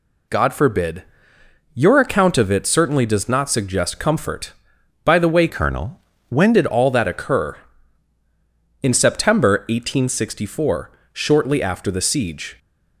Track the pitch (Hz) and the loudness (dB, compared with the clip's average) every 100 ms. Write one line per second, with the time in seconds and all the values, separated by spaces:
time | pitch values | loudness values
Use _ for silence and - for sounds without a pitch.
0 | _ _ _ 104 131 - 143 95 85 85 | _ _ _ -2 -2 2 0 2 -4 -8
1 | _ _ _ _ - _ _ 120 165 285 | _ _ _ _ -20 _ _ 0 4 4
2 | 247 208 185 143 95 98 - - 156 143 | 2 2 2 2 0 0 0 0 2 0
3 | 117 107 - 131 139 123 101 92 87 - | 0 -2 0 -2 -2 -4 -2 -4 -4 -4
4 | - 156 - 78 - _ _ _ _ _ | -4 -2 -6 -10 -14 _ _ _ _ _
5 | - 175 170 170 170 - 71 64 82 180 | 2 2 4 2 0 0 -4 -4 -8 -12
6 | _ _ _ 120 208 226 135 117 135 123 | _ _ _ 2 4 4 2 2 2 2
7 | 98 - - 127 76 - _ _ _ _ | 0 -4 -2 -2 -2 -10 _ _ _ _
8 | _ _ _ _ _ _ _ _ 135 123 | _ _ _ _ _ _ _ _ -2 2
9 | 123 - - 220 110 101 - 117 - 139 | 0 2 0 4 4 2 -2 -6 -2 -2
10 | 127 - 107 - 104 - 147 82 69 _ | -2 -4 -6 -6 -8 -4 -2 -2 -6 _
11 | _ - - 147 127 147 95 - 104 92 | _ -10 2 2 2 -2 -2 -4 -4 -2
12 | - 156 92 73 - - _ _ _ _ | -2 -2 -6 -8 -16 -16 _ _ _ _